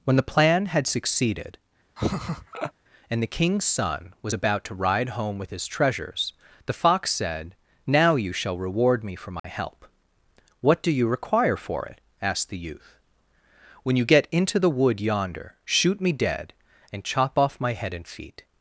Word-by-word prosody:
When 130 - +3
the 130 - +5
plan 165 +6 +4
had 150 -7 0
succeeded, 120 -2 -1 1.5
and 115 0 -1
the 115 - -4
King's 180 +4 +1
son - - -1
was - - -2
about 105 -2 0
to - - -9
ride 95 +7 0
home 105 -4 -5
with 95 - -9
his 90 -2 -5
treasures, - - -1 0.3
the - - -3
Fox - - +3
said, 80 +4 -4 0.3
"Now 160 +4 +6
you 105 -10 -1
shall 90 -1 -3
reward 110 +6 +1
me 95 -4 -8
for 95 - -13
my 85 -2 -10
help." - - -9 0.7
"What 155 +6 +4
do 170 - +3
you 125 -5 +2
require 125 +1 +2
for - - -6
it?" - - -17 0.2
asked - - -1
the 90 - -9
youth. 80 -3 -14 0.8
"When 130 0 +1
you 120 -2 +2
get 145 +2 +7
into 190 +5 +2
the 180 -2 +5
wood 130 -7 +2
yonder, 100 -6 -3
shoot 190 +4 +3
me 185 -1 +2
dead, 140 - -3 0.4
and 100 -2 -9
chop 130 +1 0
off 140 0 +2
my 125 -1 0
head 95 -5 -6
and 85 -1 -10
feet." - - -15
120 Hz, 175 wpm, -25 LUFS, 95-145 Hz, 1.5 s, get